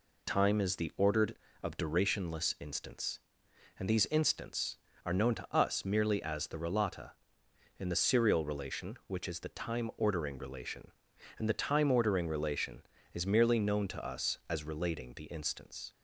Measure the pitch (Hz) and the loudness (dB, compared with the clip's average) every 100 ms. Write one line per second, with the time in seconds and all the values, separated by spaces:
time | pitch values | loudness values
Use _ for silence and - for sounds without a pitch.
0 | _ _ - 98 101 107 95 - 85 - | _ _ -2 4 4 4 2 0 -4 2
1 | 98 110 107 - _ _ 87 - 80 82 | 4 4 2 -2 _ _ -6 -2 0 2
2 | 98 - 87 80 - - 78 71 76 - | 2 0 -2 -2 -4 -4 -6 -8 -8 -8
3 | - - _ _ _ _ - - 98 110 | -8 -10 _ _ _ _ -20 -4 2 2
4 | - 156 156 - 55 - - - _ _ | 4 2 2 -2 -6 -6 -8 -10 _ _
5 | - 92 117 113 - 156 117 - 95 104 | 0 2 2 0 -2 0 0 0 0 2
6 | 107 104 80 76 - 80 82 104 98 - | 2 0 0 -4 -4 -4 -2 0 0 -4
7 | 57 - _ _ _ _ _ _ 90 87 | -14 -16 _ _ _ _ _ _ -2 0
8 | - 123 117 82 76 73 69 - 92 120 | 4 4 6 4 2 -4 -4 -6 -8 -10
9 | _ 92 - 87 85 - - 117 113 - | _ -4 -4 -6 -8 -8 -4 -2 -4 0
10 | 107 92 73 67 65 67 60 - - _ | 0 2 -2 -6 -8 -8 -8 -10 -14 _
11 | _ _ - - 107 - - 151 147 123 | _ _ -20 -4 -2 0 0 2 4 4
12 | 110 95 85 78 76 73 64 60 - _ | 4 2 2 0 0 -2 -4 -8 -20 _
13 | _ - 87 107 117 117 104 104 101 - | _ -4 2 4 6 4 2 0 -2 -4
14 | - 65 - - - 80 73 76 87 82 | -6 -4 -4 -6 -4 -4 -4 -2 -2 -2
15 | 64 62 78 80 76 - - - - _ | -8 -12 -8 -6 -6 -8 -12 -12 -12 _